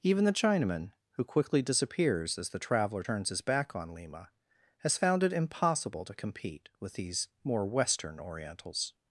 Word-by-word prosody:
Even 195 Hz, +2 st, +5 dB
the 205 Hz, -, +5 dB
Chinaman, 105 Hz, -, +2 dB, 0.2 s
who 125 Hz, -, -2 dB
quickly 145 Hz, +3 st, +2 dB
disappears 130 Hz, -, +2 dB
as -, -, -4 dB
the -, -, -7 dB
traveler 105 Hz, -5 st, 0 dB
turns 100 Hz, 0 st, -2 dB
his 95 Hz, -, -2 dB
back 140 Hz, +2 st, 0 dB
on 85 Hz, -3 st, -8 dB
Lima, 80 Hz, -1 st, -15 dB, 0.5 s
has 155 Hz, -, +3 dB
found 185 Hz, 0 st, +4 dB
it 185 Hz, -, +4 dB
impossible 165 Hz, -1 st, 0 dB
to -, -, -12 dB
compete -, -, -9 dB
with -, -, -10 dB
these 90 Hz, -1 st, -3 dB
more 115 Hz, -7 st, 0 dB
western 110 Hz, -, +1 dB
Orientals. 80 Hz, -1 st, -6 dB
120 Hz, 165 wpm, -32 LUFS, -, 0.5 s, Even